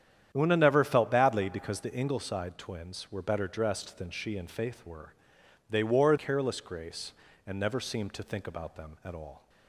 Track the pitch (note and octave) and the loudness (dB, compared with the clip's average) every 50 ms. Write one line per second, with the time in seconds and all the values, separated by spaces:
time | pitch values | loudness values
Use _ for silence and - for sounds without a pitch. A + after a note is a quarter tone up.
0 | _ _ _ _ _ _ _ C3+ D3+ E3+ F3 E3 D#3 C#3+ C3+ D3 C3+ - - B2 | _ _ _ _ _ _ _ 0 4 4 6 8 8 8 8 8 4 6 6 4
1 | A2 G#2+ B2 A#2+ C3 C3+ - G#2+ F#2+ G2 F#2+ G2+ - - G#2 - - A#2 - B2 | 4 6 6 6 6 6 4 2 0 0 -4 -6 -6 -4 -6 -6 -6 -6 -4 -4
2 | C3 C#3 C#3 A2+ - - A2 F#2+ F2 F2+ F2+ - - - F#2+ E2 E2 F2+ F#2+ - | -2 -2 -2 -4 -4 -4 -4 -4 -4 -6 -10 -12 -12 -10 -10 -10 -10 -12 -12 -14
3 | - _ G2+ G2 F2 - G#2+ G2+ G2+ F#2 - A2 A2+ G#2+ G2 - - - - - | -12 _ -10 -6 -2 -2 0 0 -2 -4 -2 0 0 0 0 -2 -6 -14 -12 -10
4 | F#2 F2 - - - A2+ G#2+ G2 F2 F2 - - A2+ B2 A#2 - - E2+ E2 D#2 | -10 -8 -8 -8 -6 -6 -6 -6 -8 -8 -6 -6 -6 -6 -6 -12 -16 -16 -16 -16
5 | D2 - _ _ _ _ _ _ _ _ _ _ _ _ G#2+ G#2+ A2 A2 A#2 C3 | -16 -20 _ _ _ _ _ _ _ _ _ _ _ _ 0 0 2 4 4 6
6 | C#3+ D3+ D3+ C#3+ - - C#3 C#3 C#3 B2 - - - - F#2 E2 E2 E2+ - - | 6 6 4 4 2 -2 -2 0 0 -2 -4 -6 -10 -10 -10 -10 -10 -10 -12 -12
7 | - - - _ - - - _ _ G2 F#2+ G2 G2 G#2+ B2 B2+ - - - A#2 | -14 -14 -16 _ -20 -20 -20 _ _ -8 -4 -2 -2 0 -2 -2 -6 -4 -4 -4
8 | G#2 F#2+ - - G2+ - - G2+ - - E2 E2+ E2 D#2 - - D#2+ D#2 D#2+ - | -4 -6 -8 -10 -8 -6 -8 -6 -6 -8 -8 -8 -10 -10 -10 -12 -14 -14 -16 -14
9 | _ F#2 E2+ E2 D#2 C#2+ - - _ _ _ _ _ | _ -12 -10 -10 -12 -14 -16 -20 _ _ _ _ _